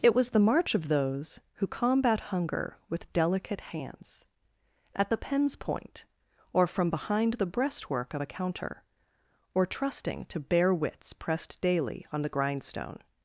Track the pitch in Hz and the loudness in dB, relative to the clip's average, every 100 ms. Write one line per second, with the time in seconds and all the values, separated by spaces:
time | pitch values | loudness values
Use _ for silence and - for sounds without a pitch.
0 | 240 233 247 214 208 285 339 196 151 147 | 6 6 4 4 6 4 2 -2 2 2
1 | 135 135 156 - _ - 190 - 247 262 | 2 -2 -6 -10 _ -6 -4 0 2 4
2 | 254 214 - 180 170 - - - _ 170 | 2 0 0 -2 0 -2 -4 -8 _ -6
3 | - 175 165 190 - 202 - 160 135 - | -2 0 2 2 -2 -8 -6 -8 -8 -12
4 | - - - _ _ _ _ _ _ - | -18 -20 -20 _ _ _ _ _ _ -2
5 | 202 220 - 277 285 - - 147 - - | 0 0 0 2 2 0 -4 -4 -6 -18
6 | - _ _ _ _ - 180 - 175 160 | -20 _ _ _ _ 2 2 2 0 0
7 | - 208 226 226 185 233 277 - - 131 | 0 2 2 0 -2 0 -2 -2 -2 -2
8 | 127 143 143 - 185 180 - - _ _ | -2 -6 -6 -4 -4 -4 -8 -8 _ _
9 | _ _ _ _ _ 185 185 - 269 - | _ _ _ _ _ 0 0 0 -4 -2
10 | - - - 165 139 175 185 180 151 - | -6 -6 -6 -8 2 4 4 2 -2 -6
11 | - - - 160 - - 180 180 131 - | -16 -10 -4 -4 -4 -2 0 0 0 -6
12 | - 151 147 139 139 139 - - - - | -6 -4 -2 -2 -2 -4 -6 -8 -8 -12
13 | _ _ | _ _